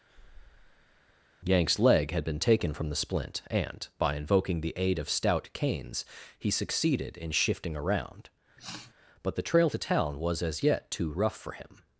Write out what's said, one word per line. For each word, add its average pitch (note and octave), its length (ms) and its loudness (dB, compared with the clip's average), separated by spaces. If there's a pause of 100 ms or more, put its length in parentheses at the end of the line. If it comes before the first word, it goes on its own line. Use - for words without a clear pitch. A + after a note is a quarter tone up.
(1500)
Yank's F2+ 320 4
leg G#2 340 6
had E2 120 0
been D#2 160 -4
taken A2 340 2
from D#2+ 160 -4
the D2+ 60 -4
splint, - 540 -4
and, - 380 -4 (100)
by D2+ 180 2
invoking E2+ 460 2
the D#2+ 140 -4
aid F#2 220 0
of E2+ 120 -6
stout F2+ 420 0
canes, E2+ 540 -4 (340)
he G#2+ 100 0
succeeded - 680 -2
in E2 140 -6
shifting E2+ 440 -2
around. E2+ 540 -2 (920)
But F#2+ 140 -2
the - 60 -2
trail E3+ 280 4
to C3+ 100 0
town D#2+ 420 0
was E2+ 240 0
as D#2+ 200 -2
yet - 280 0
too D#2+ 200 -2
rough G2 260 0
for - 160 -12
him. - 300 -16 (160)